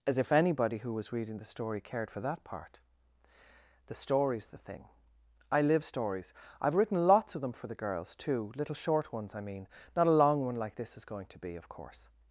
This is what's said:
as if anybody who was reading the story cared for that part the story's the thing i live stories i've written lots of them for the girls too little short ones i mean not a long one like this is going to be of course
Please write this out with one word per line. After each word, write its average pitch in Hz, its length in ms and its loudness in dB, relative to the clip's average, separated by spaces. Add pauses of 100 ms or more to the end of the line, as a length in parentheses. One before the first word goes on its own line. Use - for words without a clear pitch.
as 127 100 2
if 127 140 2
anybody 139 480 4
who 117 140 -6
was 110 200 -4
reading 110 240 -4
the 104 80 -12
story 110 340 -4
cared 110 300 -6
for 104 120 -8
that 143 220 -6
part - 380 -12 (1040)
the - 80 -12
story's 135 560 0
the - 80 -16
thing - 280 -16 (680)
i 147 100 4
live 151 240 4
stories 101 500 -4 (280)
i've 147 140 2
written 185 320 2
lots 208 280 6
of 143 60 -6
them 127 100 -4
for - 160 -10
the 107 80 -6
girls 95 400 -4
too 113 400 -2
little 147 200 -4
short 156 360 0
ones 107 240 -6
i 107 60 -4
mean 98 260 -8 (300)
not 170 100 4
a 165 40 6
long 147 340 6
one 123 100 -2
like 110 220 -4
this - 240 -8
is - 80 -6
going 98 200 -10
to - 120 -18
be 87 160 -8
of 82 140 -12
course - 400 -14 (220)